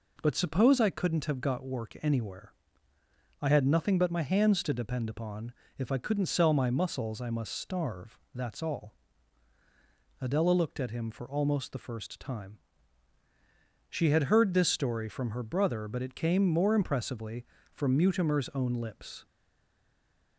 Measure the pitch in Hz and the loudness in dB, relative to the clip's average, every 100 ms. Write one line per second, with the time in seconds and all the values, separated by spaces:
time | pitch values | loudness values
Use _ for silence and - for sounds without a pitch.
0 | _ - 151 - 170 170 240 262 214 - | _ -2 -2 0 0 4 6 6 2 2
1 | 180 160 151 135 139 123 131 127 113 - | 0 0 -2 -2 -2 -4 -4 -6 -6 -4
2 | 151 139 107 92 - _ _ _ _ _ | 0 0 -2 -10 -18 _ _ _ _ _
3 | _ _ _ _ 143 147 135 160 202 185 | _ _ _ _ 4 4 6 2 2 2
4 | 175 170 135 196 214 196 - 120 117 123 | 2 0 0 4 4 4 0 -2 -2 -2
5 | 113 110 110 104 117 - _ - 127 135 | -2 -4 -8 -6 -10 -12 _ -8 -4 -4
6 | - 202 185 - 165 147 127 131 180 - | -2 -2 0 2 4 4 2 0 -2 -2
7 | 113 110 120 113 110 - - 185 143 92 | -6 -4 -4 -4 -4 -10 -6 -4 -4 -6
8 | 104 - _ 123 123 - 160 135 104 _ | -12 -18 _ -8 -8 -4 -6 -6 -8 _
9 | _ _ _ _ _ _ _ _ _ _ | _ _ _ _ _ _ _ _ _ _
10 | _ _ 127 143 175 180 165 - 123 117 | _ _ -4 0 2 2 0 -2 -4 -4
11 | 113 - 123 143 143 143 - - - 117 | -6 -8 -6 0 0 0 -2 -10 -8 -10
12 | - - - 117 98 104 _ _ _ _ | -10 -12 -8 -8 -8 -16 _ _ _ _
13 | _ _ _ _ _ _ _ _ _ - | _ _ _ _ _ _ _ _ _ 0
14 | 160 156 135 220 214 180 175 - 131 113 | 2 4 4 4 4 2 2 0 -2 -2
15 | 110 - 120 113 113 170 196 113 107 120 | -4 -4 -4 -4 -4 0 0 0 -4 -6
16 | 131 - 165 185 190 160 196 220 - 135 | -6 -2 0 2 4 2 2 2 2 -2
17 | - 113 110 117 - _ _ - 135 131 | -2 -8 -6 -8 -12 _ _ -2 2 4
18 | 185 185 165 147 131 139 127 120 113 - | 4 4 0 0 -2 -2 -2 -2 -6 -10
19 | - - - _ _ _ _ _ _ _ | -16 -18 -20 _ _ _ _ _ _ _
20 | _ _ _ | _ _ _